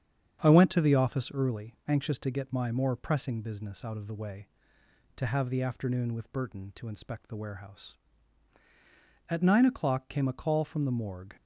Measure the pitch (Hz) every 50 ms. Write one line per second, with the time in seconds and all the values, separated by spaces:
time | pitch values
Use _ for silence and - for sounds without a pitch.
0 | _ _ _ _ _ _ _ _ - 156 156 170 185 185 - 180 151 147 139 131
1 | 131 123 - 135 120 - - 139 135 131 113 107 104 117 _ _ _ - 147 143
2 | - - 143 - - 135 120 139 131 _ 127 127 123 117 117 127 131 131 123 -
3 | - - 160 135 - - 117 113 104 113 107 101 107 101 95 - - 117 110 110
4 | 101 104 110 101 110 104 95 101 107 _ _ _ _ _ _ _ _ _ _ _
5 | _ _ _ - 135 104 123 143 131 123 131 127 127 127 - _ - 127 123 123
6 | 120 120 117 113 - _ - 135 131 - - 95 95 101 - - 117 113 104 -
7 | - - 113 110 _ _ 117 104 107 104 101 95 101 101 101 - - - - _
8 | _ _ _ _ _ _ _ _ _ _ _ _ _ _ _ _ _ _ _ _
9 | _ _ _ _ _ - 170 165 175 180 202 226 254 262 254 - - 139 131 131
10 | _ _ - 143 139 131 127 - - 160 156 156 156 - - 151 143 131 123 117
11 | 113 101 92 90 95 101 - _ _